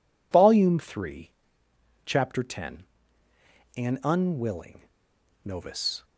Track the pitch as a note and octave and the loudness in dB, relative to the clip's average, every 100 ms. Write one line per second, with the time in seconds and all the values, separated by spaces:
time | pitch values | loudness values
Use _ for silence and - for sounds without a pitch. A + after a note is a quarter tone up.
0 | _ _ _ F3 G3+ A3 F#3 E3+ - G#2+ | _ _ _ 6 8 6 4 2 -4 -10
1 | E2+ C#2+ - _ _ _ _ _ _ _ | -10 -12 -20 _ _ _ _ _ _ _
2 | - C#3 B2+ - A#2+ - D2 D2 - _ | -4 -2 -2 -6 -6 -10 -12 -14 -20 _
3 | _ _ _ _ _ _ _ - B2 C3 | _ _ _ _ _ _ _ -8 -4 -2
4 | C#3+ F3 F#3 D3+ A#2 F2 - - _ _ | -2 0 -2 -2 -6 -6 -12 -20 _ _
5 | _ _ _ _ G2+ F#2 - - - - | _ _ _ _ -10 -10 -10 -8 -8 -8
6 | _ | _